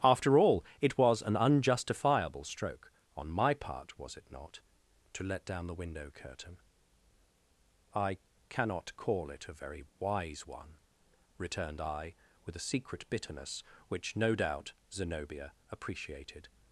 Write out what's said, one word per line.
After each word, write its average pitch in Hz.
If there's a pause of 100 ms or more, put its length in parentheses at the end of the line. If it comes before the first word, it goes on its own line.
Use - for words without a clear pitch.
After 135
all, 165 (140)
it 139
was 117
an 107
unjustifiable 123
stroke, - (240)
on 76
my 113
part, 67
was -
it -
not? - (540)
to -
let 95
down 87
the 87
window 80
curtain!" 69 (1400)
"I 98 (320)
cannot 107
call 90
it 73
a 80
very 73 (160)
wise 95
one," 73 (600)
returned 80
I, 78 (300)
with 85
a 85
secret -
bitterness, 76 (240)
which, -
no 113
doubt, 78 (180)
Zenobia 76 (160)
appreciated. 76 (240)